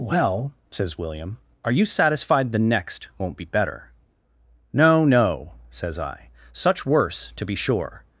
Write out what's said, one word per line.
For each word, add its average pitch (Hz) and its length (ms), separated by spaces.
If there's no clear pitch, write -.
"Well," 123 500
says 90 260
William, 82 400
"are 120 80
you 160 140
satisfied 151 640
the 110 60
next 110 520
won't 92 180
be 87 80
better?" - 460
"No, 160 320
no," 101 460
says 85 300
I; 73 300
"such - 360
worse, 135 480
to 107 100
be 101 80
sure." - 500